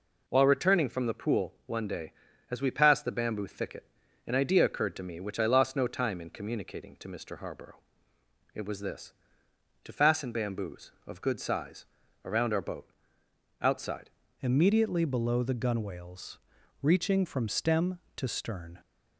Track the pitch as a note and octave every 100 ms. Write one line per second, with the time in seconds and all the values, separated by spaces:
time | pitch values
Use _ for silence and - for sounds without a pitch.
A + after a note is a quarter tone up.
0 | _ _ _ C3 C3+ C3+ F3+ G3 C3 C3
1 | A#2+ A2 D#3 A#2 F2+ _ - A2+ G#2 F#2
2 | D#2+ _ _ _ _ A#2 C3+ - D3+ C#3+
3 | - G#2+ A#2 G#2 G2+ - A2+ - _ _
4 | _ _ - B2+ C3+ F#3 C3 - G#2+ F2
5 | F#2 E2+ G2 - A2 C3 C3 C#3 B2 -
6 | A#2+ F2+ E2 - G#2 A#2 F#2 F2+ D#2+ -
7 | - F2 - F2 F#2 D2 - - _ _
8 | _ _ _ _ _ - G#2 G2 G2+ D#2
9 | - _ _ _ _ _ _ _ - -
10 | D3+ D#3 B2+ A2+ G#2 F#2+ F2+ - - _
11 | - F#2 C#3 A#2+ - F#2 C#2 - - _
12 | _ _ F#2+ A2 A#2+ G#2 F2 D#2 - _
13 | _ _ _ _ _ _ C3 C3+ - D2
14 | - _ _ _ B2+ C3 F3+ A3 A3 F3
15 | E3 B2 A#2+ A#2+ B2 B2 B2 A#2 G#2 F2
16 | F2 F2+ - - _ _ _ _ C#3+ F3+
17 | - F#3+ F#3 C3+ A2+ - - D#3+ F3+ F3+
18 | _ - B2 - - F#2+ E2+ F2 _ _
19 | _